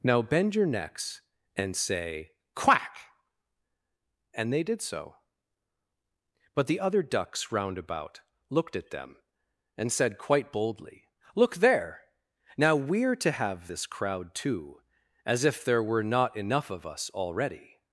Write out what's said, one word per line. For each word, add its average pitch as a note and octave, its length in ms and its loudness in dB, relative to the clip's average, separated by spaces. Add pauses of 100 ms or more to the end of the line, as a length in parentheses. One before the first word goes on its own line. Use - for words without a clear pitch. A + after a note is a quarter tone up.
Now B2 180 6
bend F3+ 340 0
your G#3+ 100 4
necks - 560 -4 (340)
and F#2+ 200 -2
say E2 560 -4 (240)
'Quack!'" - 420 2 (1400)
And A2+ 180 -2
they D3+ 120 0
did G#3 180 -4
so; D#2 360 -8 (1400)
but C#3 120 2
the E3+ 120 2
other F#3+ 240 2
ducks - 480 -4
round G2 260 -2
about D#2+ 440 -8 (280)
looked D#3 260 -2
at F2+ 140 -8
them, C2 280 -10 (600)
and A2+ 140 -2
said A2+ 260 0
quite C#3+ 340 0
boldly, G#2+ 560 -6 (280)
"Look A#3+ 200 4
there! E3+ 500 2 (520)
now D#3 180 6
we're G3+ 420 2
to E3+ 140 2
have F#2+ 380 -4
this F2 180 -8
crowd F#2+ 480 -4
too! D#2+ 480 -6 (440)
as B2 200 2
if - 180 2
there A#2 200 4
were A2 200 0
not A#2 340 2
enough G#2+ 340 -2
of F2 160 -8
us - 240 -8
already! F#2 680 -6 (120)